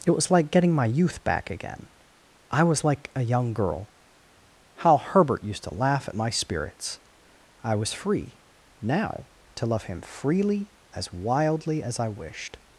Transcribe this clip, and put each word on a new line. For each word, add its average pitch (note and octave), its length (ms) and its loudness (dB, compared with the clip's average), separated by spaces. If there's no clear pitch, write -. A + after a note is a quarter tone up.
It E3+ 60 6
was - 200 2
like E3+ 200 4
getting F3 220 6
my C3+ 140 4
youth D3+ 360 2
back - 260 -2
again. - 380 -10
I C#3 140 4
was E3 200 2
like D3 320 0
a C3 60 0
young A#2+ 320 0
girl. F#2+ 380 -2
How D#3+ 200 6
Herbert D3 460 4
used G2+ 220 -6
to - 80 -8
laugh C3+ 340 0
at - 80 -10
my A2+ 160 -2
spirits! - 680 -6
I A2+ 120 0
was G#2+ 180 -2
free, - 460 -4
now, B2 460 -2
to - 140 -4
love A2+ 160 -2
him F2+ 180 -10
freely, G3+ 720 -2
as - 180 -8
wildly D#3 680 -2
as A#2 180 -6
I A2+ 80 -2
wished. - 520 -10